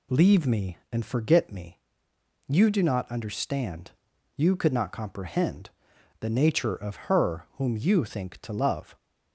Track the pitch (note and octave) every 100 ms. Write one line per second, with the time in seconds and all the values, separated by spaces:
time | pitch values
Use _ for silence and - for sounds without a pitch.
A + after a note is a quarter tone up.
0 | _ C3+ F#3 G3+ C#3 A2 F#2+ - _ A#2
1 | - B2 A2 E3+ - F#2+ F2 - _ _
2 | _ _ _ _ - D3 A3 G3+ E3+ B2+
3 | - A#2+ A2 - - C#3 A2+ E2+ F2 _
4 | _ _ _ - E3 F#3 D#3+ C3 F#2+ -
5 | G#2 - F#2 E3+ D#3+ C#2+ F#2 _ _ _
6 | _ _ A2+ A#2 D#3 D3+ A#2 F#2 G#2 -
7 | - F#3+ G#2 E2 - - C3 A2+ C#3 G#3
8 | A2+ G#2 F#2 - - G#2+ C3+ D#2+ - -
9 | _ _ _